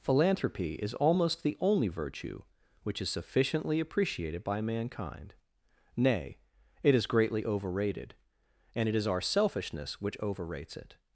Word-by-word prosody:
Philanthropy 135 - +2
is 105 +6 -4
almost 165 +2 +3
the 150 - +1
only 195 - +4
virtue 90 - -7 0.4
which - - -4
is - - -1
sufficiently 155 +4 +1
appreciated 100 - -1
by 100 0 -1
mankind. 115 - -5 0.6
Nay, 115 - +2 0.4
it 140 -2 +7
is 120 - +4
greatly 110 -1 +2
overrated; 100 -1 -2 0.6
and 115 -1 +1
it 110 - 0
is 110 -1 +2
our 90 -3 +1
selfishness 145 - 0
which 100 0 -3
overrates 95 -5 -6
it. - - -15
110 Hz, 135 wpm, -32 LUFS, 100-150 Hz, 0.6 s, it